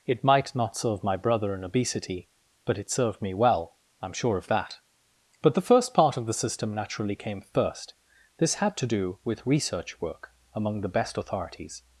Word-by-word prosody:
It 115 - -1
might 135 0 +5
not 115 -3 -1
serve 105 -5 -2
my 95 -2 +1
brother 105 +1 +1
in 95 -1 -8
obesity, 95 -3 -2 0.4
but - - 0
it 100 - -9
served 115 -6 0
me 95 -3 -4
well. 95 -6 +3 0.3
I'm - - -8
sure - - 0
of - - -9
that. - - -1 0.6
But 155 - +6
the 195 - +2
first 250 +4 +6
part 150 -5 +6
of 120 - -3
the 110 - -2
system 115 -1 -2
naturally 105 -1 -4
came 100 -2 -8
first. - - -2 0.4
This 165 -2 +3
had 205 0 0
to 130 - -1
do 100 -5 -2
with 115 -1 -4
research 140 +3 0
work - - -8 0.2
among 105 -1 -3
the 105 - -3
best - - -1
authorities. 65 - -7
110 Hz, 190 wpm, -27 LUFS, 100-130 Hz, 0.6 s, But